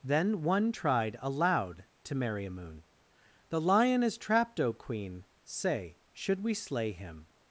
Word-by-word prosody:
Then 160 +9 +2
one 200 +7 +3
tried 125 - 0
aloud 135 - 0 0.2
to 145 - -5
Meriamun: 95 -10 -5 0.7
"The 165 -1 -1
Lion 235 +8 +5
is 230 -3 +1
trapped, 230 +2 +2
O 115 - +2
Queen! 100 -7 -8 0.2
Say, - - -3
should 195 0 -2
we 225 +1 0
slay 125 - -3
him?" 85 -5 -14
135 Hz, 135 wpm, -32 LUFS, -, 0.7 s, Lion